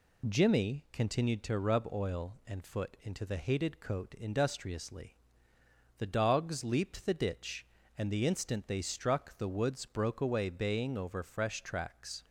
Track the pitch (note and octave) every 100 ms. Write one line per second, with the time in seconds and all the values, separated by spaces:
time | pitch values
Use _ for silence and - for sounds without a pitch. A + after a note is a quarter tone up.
0 | _ _ A2+ G#2 G#3 D#3+ G2 C#3+ _ -
1 | A2+ - A#2+ A2 - G#2+ G2+ A2+ A#2 G#2
2 | F#2+ F2 E2+ A2 - F#2+ - G#2+ F#2 -
3 | G#2+ F#2+ G2+ F#2+ G2+ C3+ D#3+ - - G2
4 | - - A2 G#2+ C#3+ - G2 E2 - F#2
5 | - _ _ _ _ _ _ _ _ _
6 | G#2+ A2+ A2 C3+ E3 D3+ A#2 B2+ G3 -
7 | - F3 G#2 - - - - _ _ -
8 | G#2 G#2 C3 F#3 - A2+ - G2 F#2 -
9 | B2 C#3 - - G2+ F#2+ B2 C3 - -
10 | A2 - C3 A#2 G2 F2 G#2 G#2+ B2+ A#2+
11 | F2+ F#2 - - A2 - - F#2 E2 _
12 | - - -